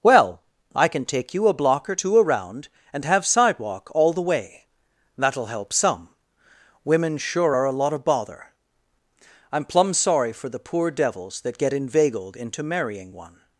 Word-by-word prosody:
"Well, - - +7 0.3
I - - +5
can 130 - -5
take 130 -3 -4
you 200 +4 +3
a 205 - +4
block 140 -1 +1
or 195 - -2
two 190 +3 +1
around, 125 - +1 0.2
and 140 0 -6
have 195 +4 +3
sidewalk 195 - +2
all 160 +1 +4
the 185 - -3
way; 180 0 -4 0.5
that'll 135 -3 -1
help 105 -3 -9
some. - - +2 0.8
Women 160 +1 +1
sure 170 -2 0
are 130 +1 +2
a 135 - +1
lot 140 +3 -1
of 145 -4 -6
bother - - -2 1.0
I'm 150 +1 -3
plumb 180 +4 +3
sorry 120 -8 +2
for 135 +4 -10
the - - -10
poor 170 0 -3
devils 95 - -4
that 120 - -7
get 140 -2 -1
inveigled 140 -8 0
into 120 +5 -9
marrying 105 - -5
one." 85 -1 -20
145 Hz, 170 wpm, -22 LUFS, 120-170 Hz, 1.0 s, Well